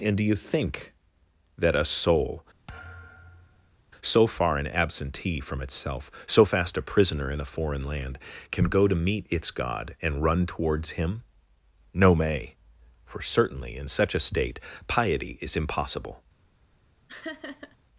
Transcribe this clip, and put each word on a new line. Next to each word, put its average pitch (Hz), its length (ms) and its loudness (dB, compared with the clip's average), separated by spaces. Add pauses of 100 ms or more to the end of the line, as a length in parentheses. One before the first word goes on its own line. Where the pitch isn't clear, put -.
And 104 160 2
do 107 60 0
you 107 120 4
think - 580 -4 (640)
that 82 180 2
a 76 100 2
soul, - 580 2 (1600)
so 98 260 6
far 82 300 0
an 71 100 -4
absentee 78 720 -4
from 67 220 -8
itself, 67 500 -4 (160)
so 110 180 10
fast 90 320 0
a 76 40 -2
prisoner 71 500 0
in 73 80 -6
a 71 60 -8
foreign 73 380 -6
land, 69 360 -8 (320)
can 90 140 2
go 98 220 4
to 95 80 2
meet 92 340 -2
its 82 220 0
God 58 500 -6
and 76 200 -2
run 85 240 2
towards 78 460 -2
Him? 92 320 -4 (680)
No; 90 220 6
may 78 400 -2 (560)
for - 100 -12
certainly, 64 540 0
in 71 140 -6
such - 260 2
a 82 60 2
state - 360 0 (300)
piety 90 540 -2
is - 160 0
impossible. 73 680 -4 (1800)